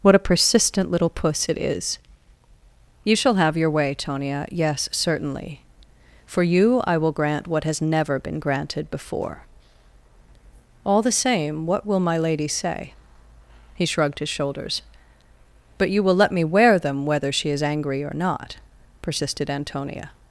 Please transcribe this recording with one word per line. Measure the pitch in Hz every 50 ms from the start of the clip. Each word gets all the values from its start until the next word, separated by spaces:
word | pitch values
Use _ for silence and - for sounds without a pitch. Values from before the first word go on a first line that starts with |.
What | - 196 190
a | 190 190 -
persistent | 180 165 - - - 226 - - - 196 185 -
little | 180 170 170 165
puss | - - - 160 151 - -
it | - 160 -
is! | - - - - - - - - _ - - _ _ - - _ _ _ - _ _ - _ _ - _ _ _ -
You | 214 220
shall | - - 262 226
have | 190 165 156 156
your | 165 160 160
way, | 151 151 147 139 143
Tonia, | - - 147 139 135 139 139 139 143 147 -
yes, | - 165 160 156 147 - - -
certainly. | - - - 175 156 - - 143 135 - - 180 147 - _ - - - - - - _ - - - - _
For | - - 185
you | 175 170 175 180 202 233 254 247 -
I | - 175
will | 160 156 160
grant | 147 - 151 147 151 147 -
what | 175 165 156 -
has | 156 156 - 156
never | 160 160 156 156 - 143 131
been | - - - 156
granted | 147 147 139 135 147 143 - 151 147 -
before. | - 131 - - - - - - - - - - - - _ _ _ _ _ - _ - _ _ _ - - _ - _ _ - - - _ _ _ - -
All | 196 196 214 220
the | 247
same, | - - - 254 247 185 151 147 151 156 160
what | 165 185 202 -
will | 208 202 190
my | 185 170 165
lady | 165 160 165 160 151 151
say?" | 151 - - - 175 - - - - - - - - - - - - - - - - - - - - -
He | - 180
shrugged | 151 - - 156 143 143
his | - 147 147
shoulders. | - - 143 139 139 143 139 147 - - - - - - - _ - _ _ _ - _ - - _ - _ _ -
"But | - 196 190
you | 190 208
will | 196 190 180
let | 185 208 -
me | 185 175 165
wear | 156 170 202 233 240 208 175
them | - 143 139 139 139
whether | 151 151 147 143 139
she | 139 - - 151
is | 143 143
angry | 151 147 151 151 147 143 135 135 143
or | 143 -
not?" | 147 175 185 156 - - - - - - - - - - - - _ -
persisted | 170 151 - 147 139 - - 143 139
Antonia. | 143 143 147 - - 139 139 139 - 139 - 143 _ _ - _